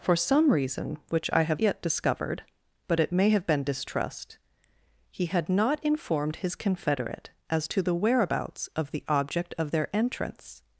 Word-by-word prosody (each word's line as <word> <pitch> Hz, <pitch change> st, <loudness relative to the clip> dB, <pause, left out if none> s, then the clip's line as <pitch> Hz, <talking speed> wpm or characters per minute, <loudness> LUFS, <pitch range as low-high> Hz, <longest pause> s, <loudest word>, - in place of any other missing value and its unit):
For 175 Hz, -, +4 dB
some 280 Hz, -, +5 dB
reason 140 Hz, -, -1 dB
which 165 Hz, -1 st, 0 dB
I 165 Hz, -, +5 dB
have 160 Hz, +3 st, -1 dB
yet 215 Hz, -2 st, +2 dB
discovered, 170 Hz, -3 st, -1 dB, 0.4 s
but 170 Hz, -, +1 dB
it 160 Hz, -, +3 dB
may 190 Hz, +4 st, +4 dB
have 205 Hz, -4 st, +2 dB
been 150 Hz, -4 st, +2 dB
distrust, 135 Hz, -1 st, -4 dB, 0.7 s
he 180 Hz, -, -2 dB
had 170 Hz, -1 st, -1 dB
not 220 Hz, +11 st, +2 dB
informed 160 Hz, -, 0 dB
his 180 Hz, -2 st, -3 dB
confederate 150 Hz, -, -2 dB, 0.2 s
as 160 Hz, -1 st, 0 dB
to 190 Hz, -, 0 dB
the 175 Hz, 0 st, +1 dB
whereabouts 220 Hz, +2 st, +1 dB
of 155 Hz, -3 st, -3 dB
the 150 Hz, -, -6 dB
object 150 Hz, +4 st, 0 dB
of 160 Hz, -2 st, -1 dB
their 155 Hz, -1 st, 0 dB
entrance. 235 Hz, +4 st, -3 dB
170 Hz, 165 wpm, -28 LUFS, 155-205 Hz, 0.7 s, some